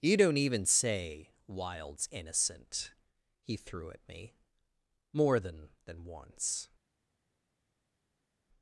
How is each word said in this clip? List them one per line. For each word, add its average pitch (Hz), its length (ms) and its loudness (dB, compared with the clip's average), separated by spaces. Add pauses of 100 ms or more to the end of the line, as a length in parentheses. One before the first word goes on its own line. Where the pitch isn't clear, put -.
"You 185 140 6
don't 180 200 6
even 127 280 2
say 87 640 2 (160)
Wilde's 87 640 -6
innocent," - 840 -4 (460)
he - 160 -4
threw 82 360 -10
at - 180 -20
me 87 260 -14 (800)
more 143 300 6
than 80 300 -10 (120)
than 82 220 -14
once. - 640 -8 (1900)